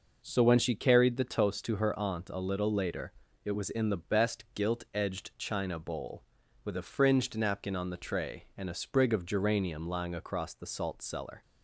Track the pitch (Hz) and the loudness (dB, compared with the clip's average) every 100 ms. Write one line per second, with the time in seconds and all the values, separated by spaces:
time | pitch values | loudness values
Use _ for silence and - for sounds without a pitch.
0 | _ _ - - 117 120 - 117 131 123 | _ _ -4 4 6 6 4 0 6 6
1 | 123 120 127 - 104 - - 101 107 - | 6 2 -2 2 2 0 -4 0 0 0
2 | 101 87 - 92 92 98 107 101 92 - | -2 -4 -6 -4 -2 0 0 0 -2 -4
3 | - - _ _ 104 104 98 113 110 95 | -10 -14 _ _ -4 -4 -4 -2 0 -2
4 | - 107 117 - - - 104 120 - 104 | 0 2 2 -2 -12 -2 0 0 -4 -2
5 | 101 95 - _ - 104 95 85 82 80 | -2 -4 -12 _ -6 -4 -2 -4 -6 -6
6 | 64 - _ _ _ _ - 90 - - | -8 -12 _ _ _ _ -6 -6 -8 2
7 | 135 135 120 110 107 98 101 95 90 90 | 6 6 2 -2 0 0 -4 -4 -4 -6
8 | - 95 76 58 - - 92 87 - 135 | -4 -4 -4 -8 -14 -8 -8 -6 -2 2
9 | 131 107 87 101 104 104 92 78 82 87 | 2 0 0 0 2 2 0 -4 -4 -4
10 | 87 85 - 92 80 - 107 - 85 - | -4 -6 -4 -4 -4 -8 -12 -6 -6 -6
11 | - 71 69 - _ _ | -10 -8 -8 -14 _ _